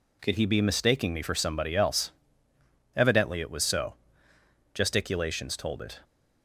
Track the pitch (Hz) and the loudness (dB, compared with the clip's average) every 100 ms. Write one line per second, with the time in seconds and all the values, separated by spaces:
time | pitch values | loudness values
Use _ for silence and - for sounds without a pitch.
0 | _ _ - 98 107 104 104 - 113 131 | _ _ -2 2 2 4 2 2 2 2
1 | 95 82 78 87 87 78 78 87 90 - | 0 -4 -4 -2 -2 -2 -2 2 2 0
2 | - _ _ _ _ _ _ _ _ - | -4 _ _ _ _ _ _ _ _ 2
3 | 127 107 98 85 80 76 - 87 62 - | 4 4 2 -2 -6 -4 -2 0 -4 -10
4 | _ _ _ _ _ _ _ - 95 107 | _ _ _ _ _ _ _ -2 2 2
5 | - 90 82 - 67 - 82 69 55 - | 0 -2 -2 -4 -8 -6 -6 -8 -10 -14
6 | _ _ _ _ | _ _ _ _